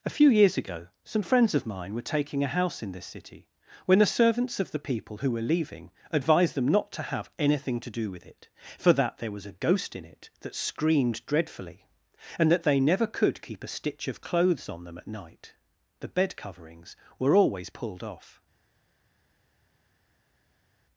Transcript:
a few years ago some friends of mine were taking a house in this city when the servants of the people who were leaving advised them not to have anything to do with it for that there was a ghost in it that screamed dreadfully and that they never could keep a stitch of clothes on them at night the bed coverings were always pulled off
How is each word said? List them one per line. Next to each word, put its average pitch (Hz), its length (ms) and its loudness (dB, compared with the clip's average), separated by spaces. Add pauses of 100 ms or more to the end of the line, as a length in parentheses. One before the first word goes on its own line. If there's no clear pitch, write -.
a - 140 -6
few 294 140 8
years 208 260 6
ago 87 300 -6 (160)
some - 180 -2
friends 247 320 4
of 143 140 0
mine 95 260 -6
were 120 80 -4
taking 143 420 -2
a 127 100 -2
house 180 280 -2
in 101 100 -6
this 92 140 -10
city - 440 -18 (360)
when 190 140 6
the 208 80 8
servants 233 520 0
of - 120 -4
the 147 80 -4
people 113 380 -6
who 131 120 0
were 117 140 -2
leaving 117 480 -4 (180)
advised 156 460 2
them 127 120 0
not 180 260 2
to 151 100 -8
have 113 340 -6
anything 139 440 0
to 120 100 -12
do 110 180 -4
with 90 160 -10
it - 240 -20 (300)
for 175 140 4
that 127 260 0
there 110 120 -4
was 101 140 -8
a 98 60 -10
ghost 151 440 -2
in 87 80 -8
it - 360 -20
that - 160 -12
screamed 147 720 0
dreadfully 104 600 -4 (520)
and 160 120 4
that 165 120 2
they 139 160 4
never 170 260 2
could - 380 -2
keep - 200 -10
a - 100 -10
stitch - 340 -8
of 123 140 -8
clothes 175 460 0
on 87 180 -10
them 85 120 -12
at - 80 -16
night 98 480 -12 (460)
the 139 80 -10
bed 185 280 -2
coverings 85 600 -14 (240)
were 139 160 4
always 113 340 2
pulled 104 380 -10
off - 360 -14 (2500)